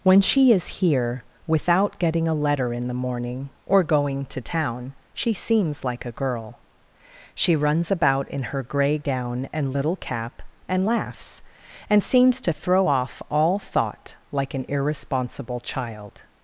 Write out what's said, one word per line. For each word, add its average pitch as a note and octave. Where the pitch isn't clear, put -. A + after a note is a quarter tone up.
When F#3+
she C4
is -
here B2
without F3
getting E3
a D#3+
letter D3
in B2
the B2
morning B2+
or F#3+
going C#3+
to -
town, B2+
she -
seems G3
like B2
a A#2+
girl. A#2
She -
runs D3+
about C#3+
in C3+
her C3+
grey C#3+
gown B2+
and C#3
little C#3
cap A#2
and F#3
laughs, F#3+
and G#3
seems B3+
to E3+
throw F3+
off B2+
all E3
thought -
like C#3
an C3
irresponsible C3
child. G#2+